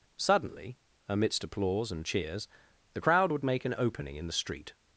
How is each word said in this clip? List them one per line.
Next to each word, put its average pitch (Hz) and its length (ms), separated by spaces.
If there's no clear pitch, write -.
Suddenly, 127 600
amidst 104 360
applause 98 480
and 80 120
cheers, 85 440
the - 60
crowd 175 340
would 143 120
make 131 220
an 127 140
opening 73 360
in 85 120
the 82 60
street. - 400